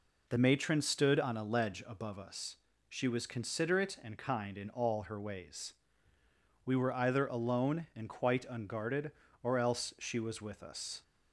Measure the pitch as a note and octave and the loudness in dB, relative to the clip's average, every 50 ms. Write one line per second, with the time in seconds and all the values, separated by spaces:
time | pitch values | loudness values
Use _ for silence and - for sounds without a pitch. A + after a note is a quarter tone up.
0 | _ _ _ _ _ _ - A#2+ B2 B2+ C#3 C#3 - - D#3 D3+ C#3 - - - | _ _ _ _ _ _ 4 6 6 6 6 4 4 2 2 2 2 0 2 4
1 | D3 C#3 C#3+ D3+ D3 C3 A2+ A2 G#2+ G#2 A2+ A#2+ A2+ G#2+ F2+ F#2+ G#2+ - A2+ - | 4 6 6 4 2 0 -2 -2 -2 0 2 2 2 2 -2 -8 -10 -12 -10 -8
2 | A2+ G#2+ G2 G2 F#2+ - - - - - - _ _ _ _ _ _ _ - - | -8 -8 -6 -8 -12 -12 -12 -10 -10 -10 -12 _ _ _ _ _ _ _ -4 0
3 | - B2+ A#2 A#2 - - - B2 A2 - - - E3 D#3 F3+ F#3+ G3 F#3+ - - | 0 2 2 0 -2 -4 -6 -6 -4 -4 -2 -2 2 2 2 2 2 0 -4 -12
4 | - A#2 G#2+ - - - C3 A2+ G2+ G2+ F#2+ G2+ G2 G#2 - B2+ A#2+ A#2 A2 G#2+ | -12 -12 -12 -8 -2 -2 -2 -2 -2 -4 -6 -8 -8 -8 -2 2 2 2 2 0
5 | G2+ - A2 G2+ G2+ G#2 G2+ F#2+ E2+ C#2+ - - - - - _ _ _ _ _ | -4 -6 -8 -6 -6 -6 -6 -6 -8 -12 -12 -12 -12 -12 -12 _ _ _ _ _
6 | _ _ _ _ _ _ _ _ _ _ _ _ _ B2+ C3 C3 B2+ C3 B2 B2+ | _ _ _ _ _ _ _ _ _ _ _ _ _ 0 2 4 2 2 2 2
7 | B2+ B2+ B2+ C#3 C#3 C3 B2 A#2+ A#2 A#2+ B2 B2 B2+ C#3 D3+ E3+ D#3+ - _ A2+ | 2 4 4 4 2 2 0 0 0 2 2 4 4 2 2 0 -4 -8 _ -10
8 | A2 G#2+ - - - B2 B2+ B2+ - - B2+ A#2 G#2+ F#2 A#2 A2 G#2+ A#2 C3 C#3+ | -8 -8 -4 0 2 4 4 2 0 -4 -8 -8 -6 -6 -6 -4 -2 -2 -2 -2
9 | D3 D3+ - _ - _ _ _ - A#2+ B2+ B2 A#2+ A#2+ A#2+ - - - - - | -4 -6 -12 _ -20 _ _ _ -2 0 2 4 4 2 2 0 -4 -8 -8 -10
10 | - - - A#2+ A2 A2+ A2 - G#2+ G#2+ G2 - - - - - - - - - | -8 -4 -4 -4 -4 -4 -6 -6 -10 -10 -10 -12 -14 -14 -12 -10 -10 -8 -10 -12
11 | _ _ _ _ _ _ | _ _ _ _ _ _